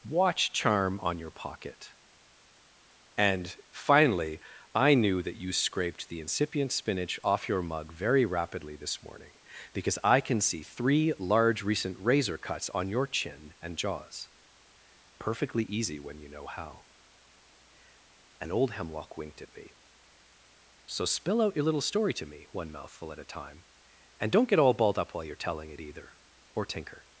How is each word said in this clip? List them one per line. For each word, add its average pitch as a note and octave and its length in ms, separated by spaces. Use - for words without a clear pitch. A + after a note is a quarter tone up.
watch E3+ 480
charm G2 500
on F2 180
your D#2+ 120
pocket; - 600
and, F#2+ 420
finally, F#2+ 680
I C3+ 220
knew G2+ 260
that F2 140
you F#2 160
scraped - 560
the E2 140
incipient C#3 500
spinach F#2 520
off G2+ 260
your G2 120
mug D#2+ 300
very A2+ 340
rapidly E2+ 520
this D2 260
morning - 300
because F#2+ 280
I A#2+ 200
can A#2 180
see E2+ 240
three D3 560
large G#2+ 420
recent G2+ 380
razor G#2+ 380
cuts - 320
on F#2+ 200
your A#2+ 160
chin D2+ 560
and E2+ 160
jaws! - 520
Perfectly A2+ 460
easy G2 340
when D2 200
you D2 100
know D2 180
how!" D2+ 380
And D#2+ 120
old A#2 200
Hemlock D#2+ 460
winked D2+ 240
at - 140
me. - 180
"So - 180
spill G#3 360
out G#3 140
your D3 100
little D#3 160
story G#3 340
to - 100
me, D2 260
one E2 200
mouthful D2+ 400
at D2+ 80
a D2 60
time, C#2+ 400
and A2 120
don't A#3 180
get F3+ 100
all C3+ 140
balled A2 240
up F2+ 160
while E2 100
you're D2+ 120
telling D#2 340
it D2+ 120
either, D2 360
or G#2 120
tinker." - 400